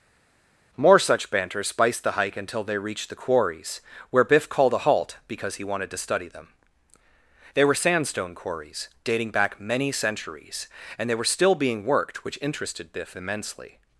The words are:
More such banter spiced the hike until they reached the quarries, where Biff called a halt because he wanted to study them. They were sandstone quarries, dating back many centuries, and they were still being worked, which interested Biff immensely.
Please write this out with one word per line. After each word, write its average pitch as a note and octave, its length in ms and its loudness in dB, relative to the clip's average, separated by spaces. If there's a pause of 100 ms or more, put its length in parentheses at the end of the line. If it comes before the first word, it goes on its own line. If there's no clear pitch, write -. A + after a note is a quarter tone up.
(760)
More F3 220 10
such - 320 2
banter G2 320 -2
spiced A#2 400 0
the G#2 100 -2
hike G2+ 240 -2
until G2+ 280 -6
they G#2 140 -4
reached G#2 320 -8
the G#2 60 -10
quarries, G2 640 0 (280)
where B2 140 4
Biff D3 240 4
called C3 240 2
a A2 120 -2
halt G#2+ 340 2 (100)
because G#2+ 280 -8
he G2 80 -10
wanted G2 260 -6
to F2 80 -8
study F2+ 300 -4
them. D#2+ 200 -18 (1080)
They C#3 100 6
were C#3+ 100 4
sandstone C3+ 600 0
quarries, D#2+ 540 -10 (140)
dating A2+ 280 -2
back G2+ 280 0
many B2+ 320 -2
centuries, G#2 800 -6 (280)
and A2+ 120 -6
they A#2 60 0
were A2+ 100 -4
still F#3 320 2
being A#2+ 280 -2
worked, A#2 380 -2
which - 180 -10
interested C#3 520 -8
Biff F2 240 -8
immensely. F#2+ 640 -10 (180)